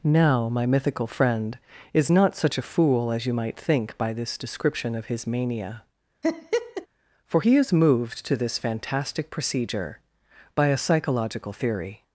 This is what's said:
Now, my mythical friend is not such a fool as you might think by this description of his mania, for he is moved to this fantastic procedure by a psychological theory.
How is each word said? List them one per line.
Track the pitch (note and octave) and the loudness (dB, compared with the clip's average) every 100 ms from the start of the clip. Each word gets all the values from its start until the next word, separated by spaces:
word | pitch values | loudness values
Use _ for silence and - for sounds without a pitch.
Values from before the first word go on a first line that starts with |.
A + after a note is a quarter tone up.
Now, | D3+ D#3+ D#3+ B2+ A#2 | 4 4 4 2 0
my | A#2+ | -2
mythical | B2 C3+ C#3 C3+ | 2 2 0 -4
friend | A#2 - B2+ A2+ A2 A#2+ _ - - | -6 2 2 2 -4 -8 _ -20 -2
is | D#3+ D3+ | 0 4
not | F3 G3 | 4 4
such | - D#3 - | 2 -2 -2
a | |
fool | - - D#3+ B2 A#2 | -4 2 4 2 0
as | A#2 | -2
you | A#2 | -2
might | A#2+ A2+ - | -2 -4 -6
think | - C#3+ G#2+ - | 0 0 0 -4
by | A2+ | -4
this | A2+ A#2 - | -2 -8 -8
description | A#2 - D3+ - A#2+ | -10 -2 -2 -2 -4
of | A2+ - | -6 -4
his | A#2 - | -6 -2
mania, | B2 B2 A#2 F#2+ A2 _ _ _ _ D#4+ E4 - A#4 A#4 - - _ _ _ _ | -2 -2 -4 -6 -10 _ _ _ _ -4 -4 -4 -4 -4 -12 -14 _ _ _ _
for | E3 | 2
he | A3 | 4
is | C#4 C4+ | 4 4
moved | E3 D#3+ A#2+ A#2 - - | 4 6 4 0 -10 -4
to | |
this | B2+ A#2+ - | -2 -2 -4
fantastic | A#2+ A2+ - C#3 C#3+ - D3 | -4 -4 -4 -6 -4 -8 -6
procedure | - - C3+ A#2 G#2+ D#2+ - _ _ _ - - | -6 -4 -4 -4 -4 -6 -10 _ _ _ -20 -4
by | - D3 | 2 2
a | C3+ | 2
psychological | - D#3+ D#3 B2 A2+ A2+ G#2+ | 2 2 2 -2 -2 -6 -8
theory. | - B2 G#2 F2 G#2+ _ | -4 -2 -2 -6 -12 _